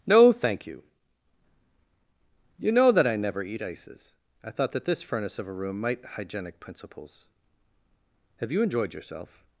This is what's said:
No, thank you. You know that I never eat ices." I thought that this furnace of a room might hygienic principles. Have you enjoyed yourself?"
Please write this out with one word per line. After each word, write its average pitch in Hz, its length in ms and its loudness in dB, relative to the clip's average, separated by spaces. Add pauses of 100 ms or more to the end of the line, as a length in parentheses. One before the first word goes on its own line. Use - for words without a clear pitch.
No, 233 240 10
thank 120 340 -2
you. 71 180 -14 (1700)
You 196 140 0
know 254 200 6
that 175 160 6
I 113 80 2
never 101 280 -2
eat 104 180 -8
ices." - 540 -12 (280)
I 110 60 -10
thought 131 220 -2
that - 140 -6
this 175 180 -2
furnace 104 340 -6
of 101 100 -8
a 95 60 -10
room 95 260 -6
might 123 240 -4 (120)
hygienic 92 440 -10
principles. - 680 -18 (1080)
Have 113 140 -6
you 196 120 0
enjoyed 117 320 -2
yourself?" - 500 -14 (160)